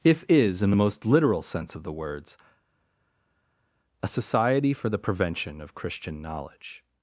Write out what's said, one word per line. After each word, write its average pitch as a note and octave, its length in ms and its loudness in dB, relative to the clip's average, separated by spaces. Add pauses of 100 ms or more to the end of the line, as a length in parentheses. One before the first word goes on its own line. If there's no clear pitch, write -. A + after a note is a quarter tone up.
If D#3+ 260 4
is, G#2 340 4
in G2+ 80 4
the G2+ 60 6
most G#2 300 2
literal A#2+ 360 4
sense - 320 -8
of D#2+ 80 -12
the D#2+ 100 -8
words, D2 460 -10 (1700)
a - 40 -8
society B2+ 640 0
for B2 160 -4
the G#2+ 100 -2
prevention E2+ 640 -4
of D2+ 140 -16
Christian D#2+ 480 -10
knowledge. - 640 -12 (180)